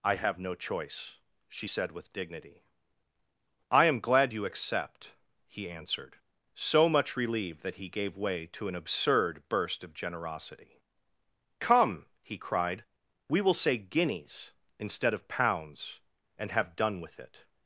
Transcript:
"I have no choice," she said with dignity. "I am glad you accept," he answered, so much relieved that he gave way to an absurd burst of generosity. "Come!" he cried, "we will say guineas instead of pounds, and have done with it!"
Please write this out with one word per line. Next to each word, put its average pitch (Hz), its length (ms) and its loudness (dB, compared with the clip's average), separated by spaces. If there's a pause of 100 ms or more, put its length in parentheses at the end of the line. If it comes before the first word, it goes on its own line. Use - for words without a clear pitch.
"I 101 120 4
have 95 240 -2
no 92 160 -2
choice," - 600 -8 (300)
she - 200 -10
said 92 260 -2
with 80 220 -14
dignity. 82 500 -10 (1040)
"I 151 180 8
am 139 120 2
glad 127 340 4
you 107 140 -4
accept," - 680 -6 (340)
he 95 240 -10
answered, 78 460 -8 (360)
so - 340 6
much 151 300 2
relieved 110 440 -2
that 95 160 -6
he 95 120 -10
gave 98 300 -6
way 95 280 -2
to 101 220 -8
an 90 60 -4
absurd 101 760 0
burst 95 340 -2
of 80 120 -14
generosity. 82 880 -8 (800)
"Come!" 165 440 4 (180)
he 104 140 -10
cried, 90 480 -2 (420)
"we 175 140 2
will 190 140 4
say 127 240 2
guineas 104 760 -2 (260)
instead 107 360 0
of - 140 -10
pounds, 85 720 -2 (360)
and 104 140 -6
have - 260 0
done 104 240 0
with - 180 -14
it!" - 280 -18 (180)